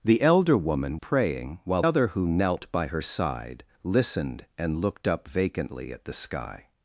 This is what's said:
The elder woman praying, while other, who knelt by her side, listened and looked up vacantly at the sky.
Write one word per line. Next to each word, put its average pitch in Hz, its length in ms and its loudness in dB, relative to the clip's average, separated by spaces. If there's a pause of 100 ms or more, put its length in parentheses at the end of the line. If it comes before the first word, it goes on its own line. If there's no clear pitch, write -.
The 113 200 6
elder 165 340 6
woman 76 400 0
praying, 80 680 -2
while 90 220 2
other, 160 240 4
who 92 200 0
knelt 90 440 0
by 82 160 -2
her 80 140 -4
side, 62 640 -6 (200)
listened 90 640 0 (120)
and 82 240 -2
looked 101 260 -4
up 85 200 -2
vacantly 65 680 -4
at - 120 -16
the - 80 -8
sky. - 560 -10 (160)